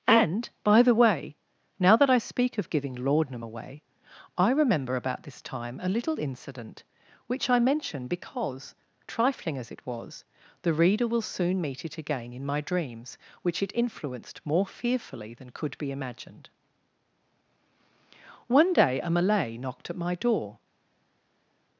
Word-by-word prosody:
And, 225 0 +5
by 210 +3 +8
the 245 -1 +6
way, 220 -10 +4 0.4
now 185 +3 +8
that 275 +4 +5
I 255 - +7
speak 245 +1 -1
of 205 - -3
giving 140 -4 -2
laudanum 130 -2 0
away, 115 +6 -11 0.5
I - - +5
remember 200 - +2
about 130 0 -3
this 145 - -14
time 120 -1 -7
a 185 - -1
little 240 +11 -1
incident, 130 -4 -8 0.4
which 250 +3 -2
I 245 -1 +5
mention 240 - 0
because, 175 - -6 0.3
trifling 230 - -1
as 125 -2 -9
it - - -14
was, 120 -2 -8 0.4
the 170 -2 +2
reader 190 +9 +4
will 235 0 0
soon 185 -3 -1
meet 140 -2 -5
it 160 0 -8
again 135 -6 -5
in 130 +3 -9
my 145 +1 -1
dreams, 140 -8 -5 0.3
which 175 +2 -1
it 195 - -2
influenced 155 - -4
more 165 +6 +2
fearfully 210 - -4
than 125 +1 -16
could 150 +4 -6
be 145 -2 -4
imagined. 135 -3 -9 2.0
One 305 +9 +6
day 130 - +5
a 170 - -3
Malay 175 - +2
knocked 130 +5 -8
at 175 - -6
my 175 0 -2
door. 175 - -1
165 Hz, 150 wpm, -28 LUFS, -, 2.0 s, by